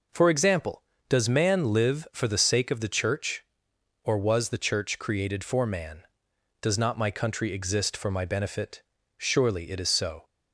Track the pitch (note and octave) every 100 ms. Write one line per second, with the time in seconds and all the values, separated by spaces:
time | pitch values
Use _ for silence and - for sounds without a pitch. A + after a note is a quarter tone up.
0 | _ - E3+ D3+ G3 F3+ G#2 - _ _
1 | _ B2+ A2+ C3 F3+ F#3+ C3 G#2+ A#2+ D3
2 | - - A#2 G2+ - A#2+ B2+ B2 G#2+ -
3 | A2 D3 - - _ _ _ _ _ _
4 | - G#2+ G#2 A#2 A2+ A#2 - G#2 G2+ -
5 | - G2+ G2 G2 - B2+ A#2 F#2 D#2 D#2+
6 | _ _ _ _ _ _ A2+ G#2 A#2 A2+
7 | G#2+ - A2+ - A2 G2 F#2 G#2 - -
8 | G#2 F#2+ F#2 G2 G2+ - G#2 - _ _
9 | _ _ - - B2 F#2 E2 F#2 F2+ -
10 | F2 D#2 _ _ _